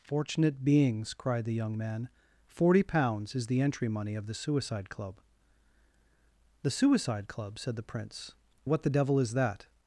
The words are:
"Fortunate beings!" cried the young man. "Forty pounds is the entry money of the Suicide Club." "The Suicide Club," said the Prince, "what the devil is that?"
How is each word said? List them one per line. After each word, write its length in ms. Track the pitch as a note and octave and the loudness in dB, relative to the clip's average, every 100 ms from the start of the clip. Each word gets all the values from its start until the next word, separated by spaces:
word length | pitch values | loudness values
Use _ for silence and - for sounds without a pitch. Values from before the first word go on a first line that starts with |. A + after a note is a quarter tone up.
"Fortunate 600 | - D3 D3 - D#3 C3+ | -2 -4 -2 2 0 2
beings!" 500 | C3 D3 C3+ A2 G#2+ | 4 6 6 2 -6
cried 320 | - C3 A#2+ | -6 -2 -2
the 80 | A2+ | -2
young 240 | A2+ A2 A2 | -2 -2 -4
man. 320 | A2 A2 A#2+ _ _ _ _ | -4 -6 -8 _ _ _ _
"Forty 360 | - E3+ F#3 | 2 6 6
pounds 520 | - E3 B2+ G#2+ G#2 | 4 2 2 0 -4
is 120 | B2+ A2+ | -6 0
the 140 | B2+ | 2
entry 260 | C#3+ - A#2 | 2 0 -2
money 280 | G#2+ G#2 | -2 -4
of 120 | G#2+ G#2 | -6 -6
the 60 | |
Suicide 560 | G#2+ - D3 - G#2+ G2 | -8 -2 -2 -2 -8 -8
Club." 320 | - G2 F#2+ _ _ _ _ _ _ _ _ _ _ _ _ _ _ | -10 -12 -12 _ _ _ _ _ _ _ _ _ _ _ _ _ _
"The 100 | C#3+ | -4
Suicide 580 | - C#4 B3 - G#2 G2 | 2 4 4 2 -6 -6
Club," 300 | - G#2 A2 | -10 -10 -8
said 180 | - A2+ | -6 -6
the 80 | |
Prince, 480 | - A#2 A2 - - _ _ _ | -8 -10 -10 -12 -18 _ _ _
"what 200 | C3 D3+ | -2 0
the 60 | D3+ | 2
devil 300 | C#3 C3+ C#3 | 2 4 2
is 140 | A#2+ | 2
that?" 340 | A#2+ B2 G2 - _ | 0 -2 -4 -16 _